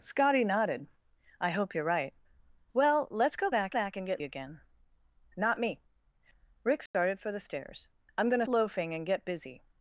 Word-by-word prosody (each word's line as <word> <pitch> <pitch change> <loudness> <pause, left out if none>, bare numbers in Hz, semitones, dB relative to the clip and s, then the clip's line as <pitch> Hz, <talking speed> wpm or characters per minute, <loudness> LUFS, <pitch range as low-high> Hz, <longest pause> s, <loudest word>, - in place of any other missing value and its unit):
Scotty 275 -2 +4
nodded. 205 -8 +1 0.5
"I 175 - +1
hope 200 0 -2
you're 165 +1 +1
right. 140 -6 0 0.6
Well, 290 +3 +5
let's 240 +8 +3
go 395 0 0
back 195 -2 0
back 205 -4 -1
and 190 -1 -6
get 185 -5 -2
again." 140 +1 -9 0.7
"Not 225 +4 +1
me." 235 - -1 0.8
Rick 270 +6 +2
started 190 +1 +1
for 210 - -5
the 205 - -5
stairs. - - -7 0.3
"I'm - - +4
going 245 -1 +3
loafing 215 -8 +1
and 160 0 -5
get 190 +3 -1
busy. 155 -8 -7
200 Hz, 165 wpm, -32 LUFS, 175-235 Hz, 0.8 s, Well